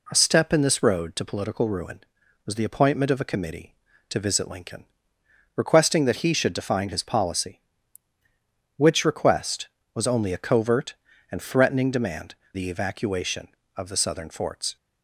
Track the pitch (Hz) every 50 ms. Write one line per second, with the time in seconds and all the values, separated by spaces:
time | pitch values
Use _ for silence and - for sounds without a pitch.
0 | _ - 156 - - - - 165 156 - 170 151 139 139 - - - 120 95 85
1 | 85 82 - - 101 - - 101 101 107 - - 120 110 104 90 85 - - -
2 | _ _ _ _ _ _ _ _ _ - 101 110 110 107 - - 135 139 143 131
3 | 139 135 139 131 - - - 101 87 80 80 85 - _ _ _ _ _ _ _
4 | _ _ - 110 95 104 92 - 95 - 90 92 90 - - - - _ _ _
5 | _ _ _ _ _ _ _ _ _ _ _ - 117 - - 160 151 - - 165
6 | 143 127 113 - - 170 160 - - 107 90 104 - - 113 95 98 98 87 87
7 | - - - 113 95 87 85 - - 95 98 _ _ _ _ _ _ _ _ -
8 | _ _ _ _ _ _ _ _ _ _ _ _ _ _ _ - 139 160 156 -
9 | - 165 - - - 135 90 - - - - - - _ _ _ _ _ _ 117
10 | 104 127 123 117 107 95 90 - - - 135 117 107 113 117 131 - - - _
11 | _ _ - _ _ _ - 90 - - - 131 131 127 135 131 127 131 123 123
12 | 117 95 78 76 - - - _ _ _ - 95 92 90 87 90 101 95 - -
13 | - 104 95 90 92 - - 92 - _ _ _ _ _ _ - 95 92 98 90
14 | - 95 80 85 82 80 - - 98 82 - _ - - - _ _ _ _ _